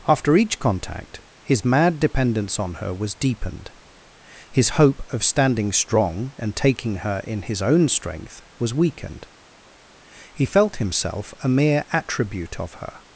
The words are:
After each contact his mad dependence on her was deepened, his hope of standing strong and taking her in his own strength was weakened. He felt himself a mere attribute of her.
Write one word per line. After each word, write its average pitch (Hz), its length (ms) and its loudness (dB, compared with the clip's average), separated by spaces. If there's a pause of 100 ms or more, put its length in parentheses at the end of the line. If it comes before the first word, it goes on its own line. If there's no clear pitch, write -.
After 151 280 4
each 214 220 4
contact - 640 -4 (200)
his 123 240 0
mad 151 340 4
dependence 120 600 0
on 90 160 -4
her 95 180 -6
was 104 220 -4
deepened, - 560 -4 (800)
his - 300 2
hope 139 240 4 (100)
of 117 100 -4
standing 117 480 0
strong 101 680 0
and 110 180 -6
taking 117 420 0
her 98 260 -4
in 104 200 -6
his 101 180 -6
own 147 260 4
strength - 540 -6 (160)
was 117 160 -2
weakened. - 540 -2 (1040)
He 139 120 0
felt 202 320 2
himself - 560 -4 (100)
a 135 60 0
mere 147 420 2
attribute 101 680 -4
of 87 160 -8
her. - 280 -14 (120)